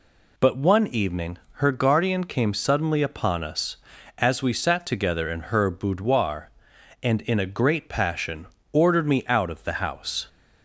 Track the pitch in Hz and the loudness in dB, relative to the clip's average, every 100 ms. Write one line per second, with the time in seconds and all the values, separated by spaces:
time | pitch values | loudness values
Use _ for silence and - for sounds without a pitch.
0 | _ _ _ _ 131 131 151 214 214 117 | _ _ _ _ 2 4 4 4 2 0
1 | 98 87 85 87 _ - 143 127 135 151 | 0 -2 -4 -8 _ -2 -2 2 2 2
2 | 185 185 180 - 110 101 - 143 156 151 | 2 -2 -4 -2 0 0 0 0 0 0
3 | 143 - 101 85 80 - - - - - | -2 -2 -2 0 -4 -6 -8 -10 -20 -20
4 | - - 120 127 131 110 - 175 - 104 | -20 0 0 2 -2 0 0 -2 -2 -2
5 | 95 82 80 85 80 110 98 87 101 92 | 0 0 -2 -4 -2 0 0 0 -4 -2
6 | 107 131 82 76 - _ _ - - - | 0 0 0 -4 -12 _ _ -20 -20 -4
7 | 123 110 - 110 95 98 127 160 - - | 0 0 0 0 -2 0 0 0 -4 -2
8 | 92 82 - 80 85 _ _ 147 175 170 | -2 -2 -8 -8 -12 _ _ 2 4 4
9 | 151 135 - 120 87 80 - - 87 67 | 2 0 2 0 0 -4 -6 -4 -4 -6
10 | - - - _ _ _ | -8 -8 -10 _ _ _